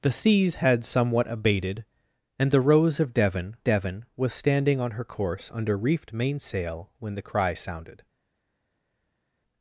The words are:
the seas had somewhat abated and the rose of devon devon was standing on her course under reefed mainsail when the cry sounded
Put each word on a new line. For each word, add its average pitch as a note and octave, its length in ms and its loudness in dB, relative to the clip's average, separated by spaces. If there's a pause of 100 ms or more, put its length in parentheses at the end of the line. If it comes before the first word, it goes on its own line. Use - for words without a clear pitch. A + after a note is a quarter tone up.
the C#3 100 2
seas G3 440 2
had B2 280 2
somewhat A#2+ 460 0
abated G#2 560 -2 (540)
and C3+ 100 2
the C3+ 120 6
rose D3+ 380 4
of C3+ 140 0
devon G2 500 0
devon G2+ 400 0 (120)
was B2+ 160 -2
standing C#3 480 2
on A#2+ 120 -4
her A#2 120 -8
course F#2+ 480 -4
under G#2+ 240 -2
reefed C3+ 340 -2
mainsail G#2 760 -6 (100)
when G#2+ 140 -8
the G2 80 -6
cry F#2+ 320 0
sounded E2+ 500 -12 (1600)